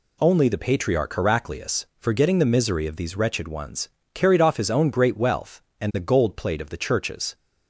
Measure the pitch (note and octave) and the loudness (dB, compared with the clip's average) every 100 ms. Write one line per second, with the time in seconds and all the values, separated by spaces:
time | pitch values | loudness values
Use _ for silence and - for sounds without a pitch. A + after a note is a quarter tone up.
0 | _ _ D#3 F#3 C3 G2+ - C#3 - E2 | _ _ 2 4 2 0 -2 -2 0 -2
1 | C#2+ - F#2+ A#2 - C2+ - - - _ | -2 -2 0 0 -2 -10 -6 -8 -8 _
2 | - A2 D3+ F#3 C3+ A#2+ A2 E2 D#2 D#2+ | -4 0 2 4 4 2 2 -2 -2 -6
3 | E2+ F#2+ A2 - D#2+ D#2 C#2 - - _ | -8 -2 -2 -2 -8 -10 -10 -10 -12 _
4 | _ - F#3+ F#3 D#3+ - G2+ A#2+ D#3+ B2 | _ 0 2 4 4 2 -2 2 2 4
5 | B2+ G#2 B2 F2 - - _ _ G#2 G2+ | 2 2 -2 -2 -6 -20 _ _ -4 -4
6 | F2 C3 A2+ - G2+ D#2 D2+ - - A2+ | 2 2 2 -2 -6 -4 -6 -10 -2 -2
7 | - - - - _ _ | -2 -8 -10 -12 _ _